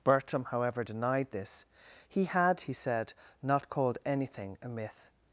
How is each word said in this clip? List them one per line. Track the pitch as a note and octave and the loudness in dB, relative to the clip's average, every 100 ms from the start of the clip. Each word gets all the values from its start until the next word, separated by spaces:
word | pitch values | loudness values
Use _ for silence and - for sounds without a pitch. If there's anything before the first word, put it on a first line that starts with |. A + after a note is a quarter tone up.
Bertram | C3 C3+ - C#3+ | 6 4 4 -4
however | A#2+ A#2+ A#2+ A#2+ | -2 -2 0 -2
denied | A2+ A2 A#2+ C3+ C3+ | -6 -2 0 0 -2
this. | G2+ G2+ - - - - - - | -6 -8 -10 -12 -20 -20 -20 -4
He | G3 | -2
had, | F#3 F#3 F3+ F3 | 0 4 4 2
he | - | -2
said, | B2+ C3 A#2 A2 - - - | -4 0 0 -2 -10 -20 -8
not | C3+ C#3 - | 0 0 2
called | D3+ C3 A#2 | 0 2 0
anything | C#3+ C#3 C3 - G2 F#2+ | -2 -2 -2 -6 -10 -10
a | B2 | -10
myth. | A#2 G#2+ - - _ _ | -8 -10 -12 -20 _ _